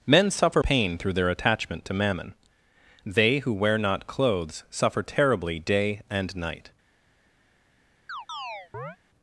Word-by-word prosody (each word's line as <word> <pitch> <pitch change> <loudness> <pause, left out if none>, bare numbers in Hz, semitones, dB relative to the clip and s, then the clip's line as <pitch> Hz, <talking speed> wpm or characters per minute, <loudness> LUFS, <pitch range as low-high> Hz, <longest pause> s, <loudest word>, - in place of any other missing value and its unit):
Men 180 +9 +7
suffer 170 -4 +3
pain 115 -12 +1
through 95 +1 -3
their 90 -1 +1
attachment 100 -3 -1
to 100 - -6
mammon. 100 -4 -2 0.7
They 115 +5 +4
who 125 -4 -3
wear 105 +2 +2
not 100 -3 -2
clothes 85 -12 -1
suffer - - 0
terribly 90 - 0
day 100 +4 0
and 95 -2 -4
night. 85 -2 -8
100 Hz, 115 wpm, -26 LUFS, 90-120 Hz, 0.7 s, Men